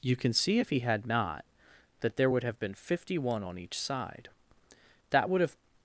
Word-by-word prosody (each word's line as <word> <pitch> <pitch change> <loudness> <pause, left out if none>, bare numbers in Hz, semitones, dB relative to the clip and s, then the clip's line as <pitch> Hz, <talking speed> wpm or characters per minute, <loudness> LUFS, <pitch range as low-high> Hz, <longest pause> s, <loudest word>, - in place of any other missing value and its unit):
You 125 -2 +2
can 125 -1 0
see 195 - +5
if 245 - 0
he 140 - +2
had 115 -2 0
not, 115 -2 -1 0.6
that 115 -1 -2
there 130 -1 +5
would 125 -1 +2
have 120 -1 -4
been 100 -3 -5
fifty 175 - -3
one 120 -8 -1
on 90 -1 -9
each 90 -1 -8
side. - - -5 0.8
That - - +5
would 185 0 +3
have 170 - -1
125 Hz, 205 wpm, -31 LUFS, 110-150 Hz, 0.8 s, see